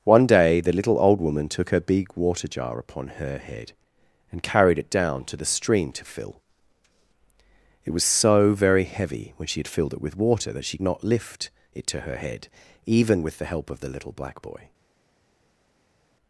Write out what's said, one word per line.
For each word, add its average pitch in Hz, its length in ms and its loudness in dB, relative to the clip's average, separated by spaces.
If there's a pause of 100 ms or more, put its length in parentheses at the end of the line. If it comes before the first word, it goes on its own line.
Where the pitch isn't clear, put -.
One 117 220 8
day 87 360 6
the 87 120 0
little 98 260 2
old 98 220 6
woman 76 260 -2
took - 220 -6
her 92 100 2
big 95 360 0
water 87 320 -2
jar 60 320 -8
upon 67 400 -14
her 69 180 -8
head 58 360 -14 (580)
and 87 100 -10
carried 92 380 4
it 69 100 -10
down 78 360 -2
to - 120 -12
the 76 80 -10
stream 90 460 0
to - 120 -14
fill. - 380 -14 (1400)
It - 60 -4
was 82 120 -2
so 104 520 4
very 95 300 4
heavy 64 520 -8
when 78 80 -10
she - 140 -8
had 73 80 -8
filled 78 260 -4
it - 80 -10
with 76 160 -8
water 110 360 -2
that 69 120 -12
she - 160 -10
not 92 220 -4
lift - 460 -4 (220)
it - 140 -14
to 69 160 -8
her 64 160 -8
head 67 320 -10 (360)
even 113 360 2
with 78 160 -6
the 78 80 -6
help 73 240 -8
of 65 100 -10
the 71 80 -10
little 65 240 -12
black 67 300 -12
boy. - 260 -16 (1600)